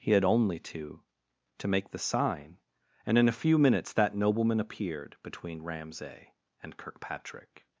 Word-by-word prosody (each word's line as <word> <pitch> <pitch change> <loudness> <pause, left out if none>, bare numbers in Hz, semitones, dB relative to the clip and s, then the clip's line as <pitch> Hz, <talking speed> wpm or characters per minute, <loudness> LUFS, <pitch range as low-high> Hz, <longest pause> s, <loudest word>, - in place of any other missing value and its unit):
He 105 - +4
had 95 - +3
only 105 -3 +3 0.2
to 75 -2 -10 0.6
to - - -5
make 95 0 0
the - - -8
sign, 75 +4 -2 0.5
and 115 +3 +4
in 120 0 +7
a 115 0 -4
few 160 -1 +4
minutes 140 -4 +4
that 105 -2 +2
nobleman 110 +2 +2
appeared 90 -8 -6
between 85 -2 -10
Ramsay 80 -1 -10 0.3
and - - -12
Kirkpatrick. - - -12
100 Hz, 155 wpm, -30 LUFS, 80-115 Hz, 0.6 s, in